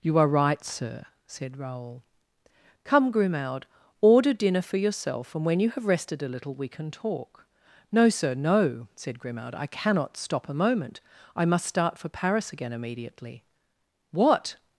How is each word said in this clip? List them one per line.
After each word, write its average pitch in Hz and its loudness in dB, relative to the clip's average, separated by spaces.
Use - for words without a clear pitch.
"You 160 2
are 156 6
right, 143 2
sir," 120 -10
said 135 -12
Raoul. 123 -12
"Come, 269 4
Grimaud, 151 -2
order 247 8
dinner 185 2
for - -4
yourself 190 -4
and 156 -4
when 165 2
you 220 2
have 240 -8
rested 165 -2
a 135 -6
little 127 -8
we 135 -6
can 156 -10
talk." - -8
"No, 233 8
sir, 151 0
no," 139 0
said 120 -10
Grimaud. 120 -10
"I 143 -8
cannot 190 -2
stop - -6
a 143 -8
moment; 180 -2
I 170 0
must 170 2
start 170 -2
for - -12
Paris 208 -4
again 123 -8
immediately." 120 -10
"What? 233 2